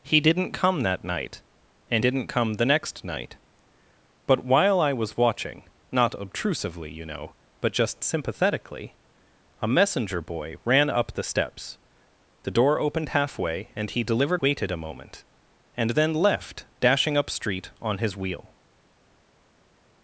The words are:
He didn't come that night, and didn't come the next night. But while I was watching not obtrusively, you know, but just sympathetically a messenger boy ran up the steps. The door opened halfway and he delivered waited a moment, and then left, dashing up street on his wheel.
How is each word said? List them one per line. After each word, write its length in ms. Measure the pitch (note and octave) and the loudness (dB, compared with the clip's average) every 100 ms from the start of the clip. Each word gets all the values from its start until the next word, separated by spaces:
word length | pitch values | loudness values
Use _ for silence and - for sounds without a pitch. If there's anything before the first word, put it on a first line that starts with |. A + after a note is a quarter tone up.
He 160 | - D#3 | 2 4
didn't 320 | D3+ E3+ F#3 | 4 2 -2
come 300 | - F#3 F3+ | 0 0 2
that 220 | G2+ F2+ | 0 -2
night, 400 | F2+ E2+ B1 - _ _ _ _ _ | -4 -6 -6 -14 _ _ _ _ _
and 160 | A2+ | 2
didn't 280 | B2 C3 G2 | 2 0 -2
come 280 | B2 A2+ | 0 0
the 100 | G2+ | 0
next 380 | A#2+ D3+ - - | 2 2 0 -10
night. 340 | F#2 C#2+ A#1+ - _ _ _ _ _ _ _ _ - | -8 -8 -10 -16 _ _ _ _ _ _ _ _ 2
But 180 | - | 2
while 340 | B2+ C3+ G3 F#3+ | 6 4 6 4
I 140 | D3+ | 2
was 240 | C3 A2 - | 2 -2 2
watching 480 | A#2+ - - - - _ _ | 2 2 -8 -12 -20 _ _
not 240 | B2+ A#2+ | 2 2
obtrusively, 760 | - G2 - G#3+ F3 F#2 E2+ D#2 | 0 -8 -4 -2 -2 -4 -6 -10
you 140 | D#2+ | -10
know, 300 | D#2+ D2 D#2 _ _ _ | -10 -8 -10 _ _ _
but 100 | A#2 | -2
just 320 | - A2+ - | 0 0 -2
sympathetically 920 | - D#3 C3+ - G3+ E3+ - C2 G#2+ _ _ _ _ _ _ _ | -4 -4 -4 0 0 0 -10 -12 -12 _ _ _ _ _ _ _
a 60 | A2 | 2
messenger 540 | C#3+ G3 - G#2+ F2+ | 4 2 0 -2 -4
boy 360 | E2 E2 D#2 - | -4 -8 -8 -6
ran 240 | A#2 C3+ D3 | 2 4 4
up 240 | A2 - | 0 -2
the 100 | - | -4
steps. 540 | - - D2 - - - _ _ _ _ _ _ | -2 -2 -2 -6 -16 -16 _ _ _ _ _ _
The 80 | - | -2
door 300 | G2 C3+ D3 | 2 4 2
opened 280 | D3 D#3+ D3+ | 0 -2 0
halfway 600 | D3 C#3+ - E2+ E2 - | 0 0 -2 -2 -2 -6
and 160 | - G#2+ | -6 -4
he 120 | A#2+ | -2
delivered 380 | A#2 A#2 C#3+ F3+ | 0 2 2 2
waited 300 | C#3 C#3+ F#2+ | 0 0 -2
a 60 | E2 | -4
moment, 480 | D#2+ B1+ - - _ _ _ _ _ | -6 -10 -14 -20 _ _ _ _ _
and 160 | - A2+ | -2 0
then 220 | A#2+ D#3 | 2 2
left, 540 | D#3 G3 C3+ - - - _ | 2 2 0 -6 -16 -18 _
dashing 360 | A#2+ C3+ - D3 | 2 4 2 0
up 140 | C#3+ | 0
street 400 | - A2 F#2+ - - | -4 -4 -4 -6 -6
on 160 | A2 G2 | -4 0
his 180 | G#2 | -2
wheel. 400 | G2 F#2+ E2+ - _ _ _ _ _ _ _ _ _ _ _ _ _ _ _ | -2 -6 -6 -10 _ _ _ _ _ _ _ _ _ _ _ _ _ _ _